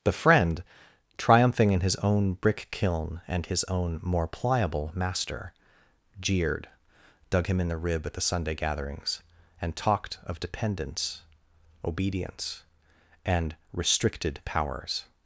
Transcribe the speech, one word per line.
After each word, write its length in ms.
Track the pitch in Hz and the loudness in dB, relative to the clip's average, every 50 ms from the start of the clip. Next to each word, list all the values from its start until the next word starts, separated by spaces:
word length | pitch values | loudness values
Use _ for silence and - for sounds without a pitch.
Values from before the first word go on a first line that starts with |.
| _ | _
The 80 | 101 | 0
friend, 520 | 98 - - 160 165 143 92 85 82 82 - _ - - - - _ _ _ _ _ | -2 2 4 6 6 6 6 4 0 -2 -6 _ -20 -20 -20 -20 _ _ _ _ _
triumphing 540 | - - - 113 117 123 127 117 - 113 101 | -4 6 6 8 8 8 4 6 4 4 6
in 100 | 98 90 | 6 4
his 140 | 98 95 - | 2 2 0
own 360 | - - 101 104 104 101 95 90 | 2 2 2 4 4 4 2 0
brick 340 | - - 107 104 - - _ | 2 2 2 2 2 -8 _
kiln 500 | - - 107 92 85 80 80 80 82 82 - | -4 0 0 0 2 0 -2 -6 -8 -10 -8
and 180 | - 80 90 85 | -4 -4 -4 -2
his 180 | - 92 82 - | -2 -2 -4 -2
own 340 | - 92 90 90 85 82 80 | 0 -2 0 0 -2 -4 -4
more 260 | - 92 87 85 82 | -2 0 0 0 0
pliable 640 | - - - - 123 131 123 104 82 76 76 76 80 85 | -2 -4 -4 0 0 2 2 2 0 -2 -4 -4 -4 -4
master, 580 | 90 90 92 90 - - - 71 - - 87 _ _ _ _ _ _ _ _ _ _ _ _ _ 101 | -4 -4 -2 -2 -4 -4 -6 -6 -10 -10 -14 _ _ _ _ _ _ _ _ _ _ _ _ _ -6
jeered, 480 | 90 90 95 90 85 76 76 - - - _ _ _ _ _ _ - - _ _ _ _ | -2 0 2 2 2 2 0 -2 -6 -14 _ _ _ _ _ _ -20 -20 _ _ _ _
dug 180 | - 92 85 | 0 0 2
him 120 | 101 95 92 | 2 2 2
in 80 | 87 | 2
the 100 | 85 82 | 0 -2
rib 280 | 80 82 85 85 80 73 | -2 -2 -2 -2 -2 -4
at 80 | - - | -6 -6
the 80 | - | -2
Sunday 340 | - - 92 87 80 78 78 | -2 -2 0 -2 -2 -4 -4
gatherings, 680 | - 78 78 76 73 69 71 71 - - - - - _ _ _ - _ _ _ - | -2 -2 -4 -2 -4 -6 -8 -8 -8 -6 -6 -8 -8 _ _ _ -20 _ _ _ -6
and 140 | 85 85 80 | -6 -6 -6
talked 420 | - - 107 104 101 - - - - - | 0 2 2 2 2 0 -10 -14 -12 -10
of 140 | - 85 - | -10 -8 -8
dependence, 840 | - 85 - - 117 107 101 85 76 67 - - - - - - - _ - _ _ _ _ _ _ - _ _ - | -8 -10 -6 -4 -2 -2 -2 -4 -6 -6 -6 -6 -6 -6 -8 -12 -18 _ -20 _ _ _ _ _ _ -20 _ _ -6
obedience, 800 | - 82 90 95 98 92 92 90 - - - - - - - - _ _ _ _ _ _ _ _ _ _ _ _ | -4 -2 -2 -2 -2 -2 -4 -6 -6 -8 -10 -10 -10 -10 -12 -16 _ _ _ _ _ _ _ _ _ _ _ _
and 300 | - 90 85 82 78 76 _ _ _ - | 0 2 2 2 -2 -4 _ _ _ -6
restricted 680 | 87 85 - - - - 107 - - - 80 69 - _ | -2 0 0 0 2 2 0 0 0 -6 -6 -6 -6 _
powers. 640 | - - 80 76 71 - - - - - - - _ _ _ _ | -4 -2 -2 -2 -2 -4 -8 -8 -8 -8 -8 -8 _ _ _ _